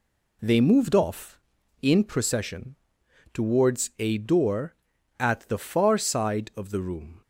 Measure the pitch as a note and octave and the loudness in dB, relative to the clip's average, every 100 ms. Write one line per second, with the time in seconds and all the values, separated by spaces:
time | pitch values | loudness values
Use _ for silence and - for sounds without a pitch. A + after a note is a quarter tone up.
0 | _ _ _ _ G#2+ A#2 C3 C4+ G#3+ G3 | _ _ _ _ 2 4 6 4 4 2
1 | E2+ - - _ _ _ _ _ C3 F3 | 0 -6 -18 _ _ _ _ _ 2 2
2 | G#3+ - - A#2 - E2+ C3 - _ _ | 2 -2 -2 -2 -4 -12 -16 -20 _ _
3 | _ _ _ - A2 B2 B2+ B2 - - | _ _ _ -6 0 4 2 2 -8 -4
4 | A2 A2 A2 F3 A#2+ G2+ D#3 _ _ _ | -2 -2 0 2 2 -2 -6 _ _ _
5 | _ - B2 A2+ - G#2 - E3 G#3 G#3+ | _ -4 -2 -2 -4 -8 -4 0 2 2
6 | - B2 G#2+ G#2+ G#2+ - G2 G2+ F#2 E2+ | -2 -2 -2 -2 -6 -14 -6 -6 -4 -8
7 | D#2 E2+ | -10 -18